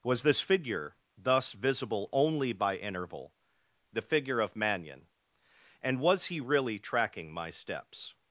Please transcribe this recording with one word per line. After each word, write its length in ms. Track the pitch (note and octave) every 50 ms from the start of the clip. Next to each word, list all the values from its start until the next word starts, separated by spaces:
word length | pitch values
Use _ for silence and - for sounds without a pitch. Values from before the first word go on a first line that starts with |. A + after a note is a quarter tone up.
| -
Was 200 | A#2+ B2+ A#2+ -
this 180 | D3+ C#3 -
figure, 540 | - - F#3+ F#3+ D3+ B2 G2+ E2 D2+ C#2+ - _ _ _ _
thus 360 | - F#2+ B2+ C3 C3 B2+ - -
visible 560 | G2+ A2 C3+ C3 - B2+ G#2 A2+ G2+ G2+ -
only 420 | - C3+ D3 D#3+ D#3+ D3 C3+ B2 G#2+
by 240 | F#2 G#2 G2 G2
interval, 580 | F#2 - G#2 F#2+ F2+ F2+ - F2 C#2+ C2+ - _ _ _ _ _ _ _ _ _ _ _ _
the 100 | - A2+
figure 380 | - - D#3+ D3+ C3+ C3 C3 A#2
of 140 | G#2+ F#2+ -
Mannion? 520 | G#2+ G#2+ G#2+ G2+ F2+ E2 D2+ C2+ C2 - _ _ _ _ _ _ _ _ _ _ - - - - _
and 200 | - B2+ C3 B2+
was 260 | C#3 E3+ G3 F#3 -
he 140 | - F3 D#3
really 400 | B2 B2 D3 C#3+ C3+ A#2+ G#2+ G2+
tracking 520 | - - - A#2+ A2+ G#2 - G#2 E2 D#2
my 200 | D#2 E2+ E2 E2
steps? 640 | D#2+ - - - F#2 C2+ - _ - - - - - _ _ _